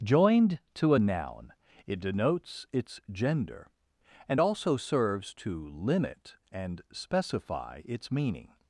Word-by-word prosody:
Joined 190 - +7 0.2
to 155 -2 +5
a - - +9
noun, 85 - 0 0.3
it 100 -1 -4
denotes 105 - -1
its 130 -3 -4
gender, 125 +6 -2 0.6
and 135 - +2
also 195 -7 +3
serves 110 -7 0
to 80 -8 -7
limit 75 - -2 0.2
and 95 -2 -7
specify 180 - -3
its 120 +1 -8
meaning. 130 - -3
120 Hz, 115 wpm, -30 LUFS, 95-155 Hz, 0.6 s, a